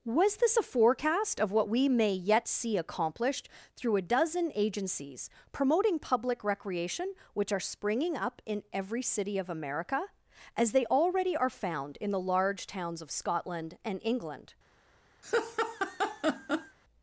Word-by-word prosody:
Was 360 - +3
this 470 0 +4
a 455 - +6
forecast 305 - +3
of 215 -3 +2
what 215 0 +3
we 255 +6 +3
may 220 -5 +4
yet 215 +5 +3
see 225 -4 0
accomplished 175 - -2 0.3
through 225 -5 +1
a - - +1
dozen 320 - +2
agencies 190 - -2 0.2
promoting 325 +6 +3
public 250 -2 0
recreation 200 - -2 0.2
which 205 0 -1
are 195 - +1
springing 245 - -1
up 245 -1 -4
in 210 -2 -4
every 195 +6 -3
city 205 -4 -1
of 190 -1 -4
America, 165 - -3 0.5
as 230 -2 +3
they 260 -2 +4
already 360 +6 +3
are 255 -3 +2
found 150 - -5
in 205 -1 -3
the 195 - 0
large 185 +1 +1
towns 170 -3 -6
of 155 - -12
Scotland 170 -1 -3
and 195 -5 -4
England? 235 +2 -4
215 Hz, 140 wpm, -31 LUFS, 190-265 Hz, 0.5 s, a